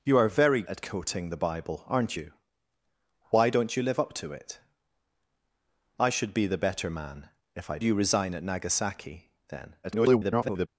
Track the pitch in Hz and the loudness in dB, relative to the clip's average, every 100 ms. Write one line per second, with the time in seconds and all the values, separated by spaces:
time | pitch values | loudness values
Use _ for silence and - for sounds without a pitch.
0 | - 131 110 123 147 131 92 95 - 98 | 6 6 6 6 6 4 0 -10 -6 -6
1 | 82 98 87 82 87 82 78 78 - 127 | -4 -6 -6 -2 -2 -2 -6 -8 -2 0
2 | 113 85 78 _ _ _ _ _ _ _ | 0 -4 -10 _ _ _ _ _ _ _
3 | _ _ _ 110 117 120 117 - 127 127 | _ _ _ 4 6 2 0 -2 -2 -2
4 | - - 80 73 - - _ _ _ _ | -4 -6 -10 -12 -14 -20 _ _ _ _
5 | _ _ _ _ _ _ _ _ _ - | _ _ _ _ _ _ _ _ _ 0
6 | 123 - 110 104 101 92 95 92 90 80 | 0 2 -2 0 0 0 -2 -2 -6 -6
7 | 73 69 71 _ _ - 92 76 113 101 | -10 -12 -18 _ _ -16 -10 -2 0 2
8 | 101 107 95 87 92 92 87 - 104 - | 2 0 0 -6 -6 -6 -4 -2 -4 -6
9 | - 82 _ _ _ 67 - - - 107 | -16 -16 _ _ _ -14 -14 -12 -6 2
10 | 120 123 98 101 117 92 90 | 4 4 2 -2 -2 -4 -4